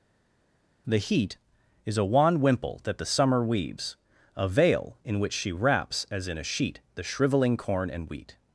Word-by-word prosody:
The 110 - +3
heat 100 - -1 0.5
Is 110 0 -4
a 105 - +3
wan 145 - +5
wimple 135 -3 +1
that - - -5
the - - -6
Summer 130 -4 +3
weaves, 115 -6 -3 0.4
A 95 0 -1
veil, 95 - +3
in 105 - -3
which 100 -1 -2
she 100 - -2
wraps, 85 - +1
as 95 -2 -5
in 85 -3 -5
a 80 - -9
sheet, - - -2
The - - -9
shriveling 130 -3 +2
corn 95 -3 -3
and 85 -2 -9
wheat. - - -13
105 Hz, 175 wpm, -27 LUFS, 95-130 Hz, 0.5 s, wan